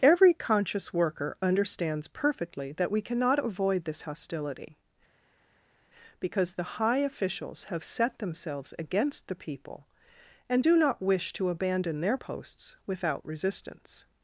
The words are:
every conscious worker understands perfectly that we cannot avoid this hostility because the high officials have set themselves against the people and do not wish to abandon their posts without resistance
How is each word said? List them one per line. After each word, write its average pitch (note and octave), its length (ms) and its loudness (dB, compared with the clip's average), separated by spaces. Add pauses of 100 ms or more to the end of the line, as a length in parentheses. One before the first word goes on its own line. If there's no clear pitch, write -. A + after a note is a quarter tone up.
every F4 300 8
conscious G#3 580 0
worker D#3 520 0
understands F3+ 640 0
perfectly E3+ 640 -4
that F3 200 -2
we G#3+ 120 0
cannot B3 360 0
avoid F#3+ 460 0
this D#3 200 -6
hostility D3+ 760 -8 (1400)
because F3+ 340 0
the - 220 -6
high A#3 220 2
officials - 680 -4
have E3 180 -6
set - 360 -2
themselves D#3+ 600 -6
against G#3+ 500 -2
the F#3 60 -4
people - 520 -10 (600)
and B3+ 160 2
do E4 140 6
not D#4 260 4
wish F#3+ 340 0
to F#3 160 0
abandon F3 500 0
their G#3 160 2
posts - 600 -8 (100)
without F3+ 400 -4
resistance - 800 -6 (180)